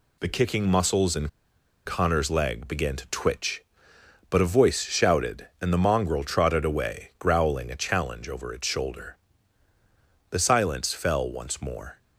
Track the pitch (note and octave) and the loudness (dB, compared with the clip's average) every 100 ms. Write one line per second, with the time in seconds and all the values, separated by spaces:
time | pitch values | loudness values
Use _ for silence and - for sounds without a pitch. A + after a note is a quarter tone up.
0 | _ _ F2+ - A#2+ A2 G2+ F#2 F2+ G2 | _ _ -4 0 0 2 4 2 4 2
1 | F#2 E2 D2+ _ _ _ _ _ - - | 2 0 -4 _ _ _ _ _ -8 0
2 | E2+ D#2+ C#2+ D#2+ C#2+ A#1 A#1 D2 D2 C2+ | 2 2 2 0 0 -4 -8 -4 -4 -4
3 | - - F2 - - - _ _ _ - | -8 -2 -2 0 -6 -6 _ _ _ -20
4 | - _ _ F#2 F2+ A2 A2+ - - - | -20 _ _ 2 4 6 4 4 -4 2
5 | G#2 D#2 A#1+ G#1 - _ F2 F2 G2 A2 | 4 4 0 -8 -18 _ 0 2 4 2
6 | F2+ D2 D2 - E2 E2 D#2 D2 A#1 G#1 | 0 -2 -2 2 2 2 0 -2 -4 -8
7 | - _ F2+ E2+ D#2+ C2+ A#1+ C2 - F#2 | -16 _ 2 4 2 0 -6 -8 -2 -2
8 | C2 A#1 B1 B1+ B1 A#1+ - - C2 B1+ | -2 -8 -10 -10 -10 -6 -4 -2 -4 -6
9 | - - _ _ _ _ _ _ _ _ | -14 -18 _ _ _ _ _ _ _ _
10 | _ _ _ F2 - A#2+ F#2+ C#2 - - | _ _ _ -2 4 4 4 -2 -4 -2
11 | F2 D2 B1 B1 A#1+ - C2+ A1+ G1+ - | 0 0 0 -6 -8 -8 -6 -8 -12 -18
12 | _ | _